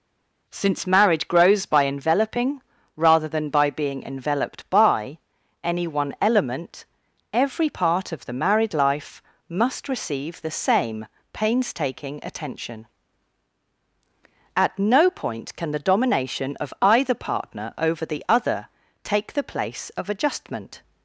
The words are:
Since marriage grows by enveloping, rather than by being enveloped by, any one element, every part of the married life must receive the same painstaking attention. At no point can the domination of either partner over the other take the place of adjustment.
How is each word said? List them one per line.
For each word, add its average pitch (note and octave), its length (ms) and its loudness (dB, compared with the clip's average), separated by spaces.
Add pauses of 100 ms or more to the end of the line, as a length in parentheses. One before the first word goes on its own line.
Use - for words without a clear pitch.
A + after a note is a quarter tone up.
(500)
Since - 360 -2
marriage F#3 420 4
grows F#3 380 6
by C#3+ 180 4
enveloping, G3 800 0 (340)
rather D#3+ 320 4
than D3+ 220 -2
by D3 200 2
being C#3 320 -4
enveloped C3+ 680 -4
by, D3+ 480 2 (440)
any F3 240 -2
one C#3+ 360 -2
element, E3+ 640 0 (460)
every C#4 360 0
part F3+ 440 -2
of - 120 -10
the - 80 -8
married G3+ 400 0
life C#3+ 500 -2 (260)
must G3+ 400 -2
receive D3+ 520 -6
the D#3 100 -6
same A#2 560 -2 (260)
painstaking D#3 880 -2
attention. A#2 640 -10 (1700)
At - 220 0
no B3 320 4
point A2+ 460 -6
can D#3 160 -4
the D3 140 -4
domination E3 760 0
of C#3 220 -6
either A#3 340 4
partner A2 640 -6
over D#3+ 280 -2
the D3 240 -6
other A#2+ 380 0 (360)
take - 300 -2
the C#4 100 -2
place - 540 -8
of F3+ 100 -6
adjustment. F3+ 720 -6 (240)